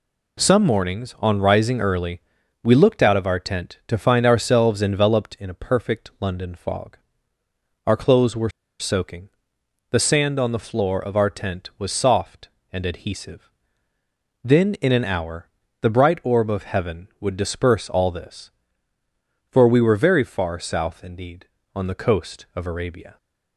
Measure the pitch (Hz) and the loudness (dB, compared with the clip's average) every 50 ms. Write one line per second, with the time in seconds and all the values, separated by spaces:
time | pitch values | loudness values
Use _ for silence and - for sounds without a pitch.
0 | _ _ _ _ _ _ _ - - - 185 214 214 160 110 98 90 90 92 107 | _ _ _ _ _ _ _ -2 2 4 4 4 4 2 2 0 -2 -4 -6 -8
1 | 123 - - _ - 110 104 101 98 98 101 107 110 117 127 120 101 98 92 90 | -12 -16 -10 _ 0 0 0 2 4 4 4 4 4 0 -2 -2 -2 -2 -2 -2
2 | 87 87 87 - _ _ _ _ _ _ _ _ - 117 123 135 185 220 - - | -4 -6 -8 -10 _ _ _ _ _ _ _ _ 2 4 6 6 6 4 4 2
3 | 127 107 101 98 92 95 90 90 _ - 101 90 85 - - _ _ - 117 101 | 2 4 4 2 0 0 -2 -2 _ -6 -6 -6 -6 -10 -16 _ _ -6 -6 0
4 | - 127 120 120 120 120 120 107 - - 131 117 117 113 107 98 104 98 98 92 | 2 2 2 4 4 4 2 2 2 2 2 4 4 2 0 0 -2 -2 2 2
5 | 104 107 113 110 98 - - _ 101 95 90 _ - - 131 117 - - 113 - | 2 4 4 0 -2 -4 -16 _ -12 -14 -12 _ -4 -2 -2 -2 0 -4 -8 -6
6 | _ - _ _ 101 95 92 90 92 87 90 - _ - 92 90 - - - _ | _ -20 _ _ -6 -4 -4 -6 -8 -10 -12 -10 _ -8 -8 -8 -10 -16 -20 _
7 | _ _ _ _ _ _ _ _ _ _ _ _ _ _ _ _ _ - 110 - | _ _ _ _ _ _ _ _ _ _ _ _ _ _ _ _ _ -2 -2 0
8 | - - 131 127 123 120 117 113 113 110 - _ _ _ _ _ - - - 95 | 2 2 4 4 4 0 -2 -4 -6 -6 -8 _ _ _ _ _ -6 -4 -4 -4
9 | 87 - - 87 95 - _ _ _ _ _ _ _ _ _ _ _ _ - 117 | -4 -6 -12 -18 -18 -20 _ _ _ _ _ _ _ _ _ _ _ _ -2 0
10 | - - 156 147 143 143 143 135 127 117 117 107 - - - 113 101 92 95 92 | 0 2 0 0 0 0 -2 -2 -2 -2 -4 -6 -8 -6 -4 -2 -2 -2 -2 -4
11 | - 101 98 104 101 101 - - - 98 90 90 - - _ _ 104 92 - - | -6 -4 -2 0 0 0 -2 -6 -8 -8 -8 -10 -14 -20 _ _ -10 -8 -6 -2
12 | - 131 117 92 76 - - _ - _ _ _ _ _ - 92 90 90 85 - | 2 2 2 2 -2 -6 -18 _ -20 _ _ _ _ _ -10 -8 -6 -6 -8 -8
13 | - 107 98 - - 95 90 90 _ _ _ _ _ _ _ _ _ _ _ _ | -10 -10 -10 -10 -14 -18 -20 -20 _ _ _ _ _ _ _ _ _ _ _ _
14 | _ _ _ _ _ _ _ _ - 117 139 165 190 208 202 - - 131 127 123 | _ _ _ _ _ _ _ _ 2 4 4 4 4 0 -2 -2 0 0 0 0
15 | 120 95 95 85 80 82 80 85 - _ _ _ _ _ _ _ - 117 107 123 | 0 -2 -4 -4 -6 -8 -12 -14 -16 _ _ _ _ _ _ _ -2 0 4 4
16 | 135 156 175 - - 123 120 117 110 107 107 98 - - - 98 87 87 80 85 | 4 4 2 0 -2 0 0 0 2 0 -4 -6 -6 -4 -4 -4 -4 -4 -10 -12
17 | 92 _ _ _ 101 101 92 90 101 - - - - 127 113 101 - - - 92 | -16 _ _ _ -6 -6 -4 -4 -6 -6 -4 0 2 2 2 0 -2 -4 -2 -2
18 | 92 92 85 85 80 - - - - _ _ _ _ _ _ _ _ _ _ _ | 0 0 -4 -6 -14 -14 -20 -20 -20 _ _ _ _ _ _ _ _ _ _ _
19 | _ _ _ _ _ _ _ _ _ _ - 131 123 117 120 123 117 113 107 101 | _ _ _ _ _ _ _ _ _ _ 4 6 6 6 6 4 4 4 2 2
20 | 127 180 190 156 117 - - - 95 85 85 87 - - - 85 82 82 - _ | 2 2 2 2 0 -2 -4 -6 -4 -4 -6 -10 -8 -6 -4 -4 -4 -4 -8 _
21 | - 92 90 87 90 87 85 90 - _ _ _ _ _ _ 98 92 92 92 - | -18 -18 -14 -14 -14 -16 -16 -20 -20 _ _ _ _ _ _ -8 -6 -6 -6 -4
22 | - 123 110 87 - - - - - _ _ 95 87 87 82 85 87 87 - - | 0 0 0 0 -2 -8 -20 -20 -20 _ _ -10 -8 -8 -8 -8 -8 -10 -12 -14
23 | - - - _ _ _ _ _ _ _ _ | -20 -20 -20 _ _ _ _ _ _ _ _